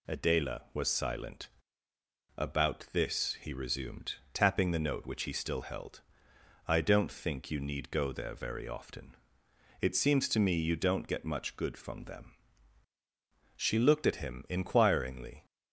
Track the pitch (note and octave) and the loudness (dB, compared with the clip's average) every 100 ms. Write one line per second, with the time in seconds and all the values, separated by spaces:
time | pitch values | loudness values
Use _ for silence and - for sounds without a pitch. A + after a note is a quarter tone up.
0 | - D#2 E2 E2 C#2 A1+ - D2 C#2+ - | -6 0 4 4 2 -6 -6 -4 -2 -2
1 | C2 A1+ A1 - - _ _ _ _ _ | -2 -4 -8 -12 -18 _ _ _ _ _
2 | _ _ _ - D2 D2+ D2+ - - F2+ | _ _ _ -6 -2 2 2 0 -4 0
3 | D#2 - - - - C2+ B1+ C2+ A#1+ G#1 | 0 -2 -6 -6 -8 -6 -4 -4 -6 -8
4 | - - _ - G2+ G2 F#2 E2 D#2 - | -10 -12 _ 2 2 4 2 2 0 -2
5 | - B1+ - C2+ - C2+ - G1+ G1+ - | -6 -6 -6 -6 -4 -4 -4 -10 -10 -16
6 | _ _ _ _ - _ - E2 D#2 G#2 | _ _ _ _ -20 _ 2 2 6 4
7 | F2+ - E2+ C#2 - D2 C#2 C#2+ B1+ D#2 | 4 -4 -4 -4 -4 -4 -2 -4 -2 -2
8 | C#2 C2 A1+ A1 B1 A1+ A1+ A1+ - - | 0 -2 -8 -8 -8 -6 -6 -8 -10 -16
9 | C#2+ - _ _ _ _ _ - F#2+ - | -16 -20 _ _ _ _ _ -2 0 2
10 | D3 C#3+ C3+ A2+ G2+ E2+ D#2+ E2 F#2 F#2 | 4 4 4 4 4 4 2 2 2 2
11 | - - D#2+ C#2+ - - D#2 - - G#1 | -2 -4 -2 -4 -4 -4 -4 -4 -10 -10
12 | G1+ F#2 - _ _ _ _ _ _ _ | -10 -12 -14 _ _ _ _ _ _ _
13 | _ _ _ _ _ - - A2 B2+ D3+ | _ _ _ _ _ -6 0 4 4 6
14 | - - C#2 B1 - F2+ F2 A#2+ G#2+ D#2+ | 2 0 -8 -8 -4 -4 2 6 6 4
15 | B1+ B1+ A#1 A#1 _ _ _ | 0 -8 -10 -12 _ _ _